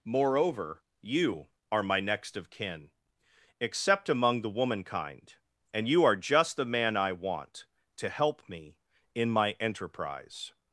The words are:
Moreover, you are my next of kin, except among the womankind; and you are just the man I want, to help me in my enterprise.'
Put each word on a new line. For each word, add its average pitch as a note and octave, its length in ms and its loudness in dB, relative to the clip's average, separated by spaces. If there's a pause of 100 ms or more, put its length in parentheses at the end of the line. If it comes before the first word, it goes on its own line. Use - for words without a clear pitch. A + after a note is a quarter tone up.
Moreover, C3 760 0 (200)
you A2 460 -2 (260)
are G#2+ 100 4
my G2 160 2
next G2+ 380 -4
of F2 120 -10
kin, E2+ 420 -10 (680)
except F#3+ 500 0
among A#2+ 340 2
the A2 60 -4
womankind; G2 880 -4 (380)
and A2 160 -2
you E3 160 6
are A2 100 8
just C#3+ 400 2
the C#3 100 -2
man A#2 300 0
I G2 160 2
want, F2 540 -8 (320)
to G#2 120 -6
help D3+ 400 -2
me D#2+ 280 -14 (360)
in A#2 160 0
my G#2+ 300 2
enterprise.' E2+ 920 -8 (200)